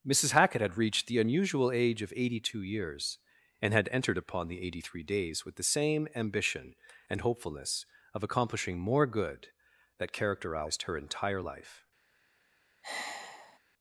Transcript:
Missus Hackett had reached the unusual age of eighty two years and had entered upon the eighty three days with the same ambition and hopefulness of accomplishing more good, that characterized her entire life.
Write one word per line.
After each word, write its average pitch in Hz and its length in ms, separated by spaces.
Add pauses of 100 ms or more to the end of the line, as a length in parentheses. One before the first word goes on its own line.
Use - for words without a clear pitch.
Missus 135 280
Hackett 147 320
had 98 160
reached 110 300
the 120 100
unusual 131 520
age 120 320
of 95 140
eighty 120 300
two 107 160
years 92 560 (420)
and 107 140
had 104 180
entered 123 240
upon 87 320
the 90 140
eighty 87 220
three - 200
days 85 420
with - 120
the - 80
same 151 500
ambition 104 640 (340)
and 98 120
hopefulness 82 640 (300)
of 101 80
accomplishing 107 560
more 127 300
good, 95 400 (500)
that - 140
characterized 82 720
her 87 120
entire 95 460
life. - 460 (2000)